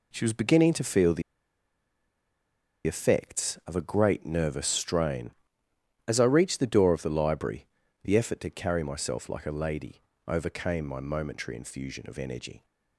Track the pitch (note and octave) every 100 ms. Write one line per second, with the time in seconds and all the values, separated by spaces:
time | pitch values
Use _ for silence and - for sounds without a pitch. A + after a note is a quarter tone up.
0 | _ - A#2 A2 G#2+ D#3+ E3 D#3+ C3 G2
1 | F2 E2 - _ _ _ _ _ _ _
2 | _ _ _ _ _ _ _ _ D#2+ -
3 | - F#2+ - - - - - F2 D2 G2+
4 | G#2+ - D2 E2 D#2 C2+ - - - F2
5 | D#2+ C2 A1+ _ _ _ _ _ _ _
6 | - A2+ B2 D3+ F#3 - A#2+ G#2+ F#2 E2
7 | D#2+ D2+ D2+ D#2 G#1+ G#1+ _ _ _ _
8 | - G#2 A2+ - F2 - F#2 F2 D2 C#2+
9 | - A#1 - - D2+ D2+ D#2 D2+ B1 -
10 | _ _ - E2 E2+ - F2+ E2+ C#2+ C2
11 | C#2 D2+ D2+ - - A#1 B1+ C2+ C2+ -
12 | - B1+ C2 B1 - - _ _ _